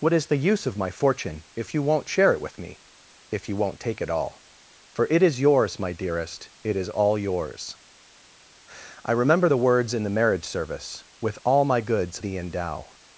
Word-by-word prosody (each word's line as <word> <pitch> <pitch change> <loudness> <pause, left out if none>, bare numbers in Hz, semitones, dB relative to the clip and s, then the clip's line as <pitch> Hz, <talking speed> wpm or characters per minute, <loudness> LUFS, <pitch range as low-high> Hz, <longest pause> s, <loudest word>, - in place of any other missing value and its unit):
What 160 +2 +3
is 165 -3 +3
the 145 -3 0
use 205 +3 +2
of 105 - -4
my 95 -1 -2
fortune 90 - -1
if 115 +6 -7
you 150 - +1
won't 150 0 +1
share 195 0 +5
it - - -5
with - - -10
me, - - -13 0.5
if - - -6
you 100 - -4
won't 100 -1 -2
take - - -5
it - - -4
all; - - -4 0.5
for - - +2
it 165 +3 +4
is 165 -9 +5
yours, 145 0 +4
my 90 -4 -4
dearest 85 -2 -6
it 105 -1 -2
is 95 -2 -3
all 105 0 +2
yours? 95 -3 -5 1.3
I - - -1
remember 155 +10 +5
the 145 -6 +5
words 125 -1 +3
in 115 -3 -1
the 100 0 -2
Marriage 110 -7 +2
Service, - - -7 0.2
'with 110 -2 -4
all 140 +3 +5
my 125 -4 +2
goods 105 -6 -2
thee 100 -3 -6
endow.' 85 -3 -7
115 Hz, 200 wpm, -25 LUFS, 95-140 Hz, 1.3 s, share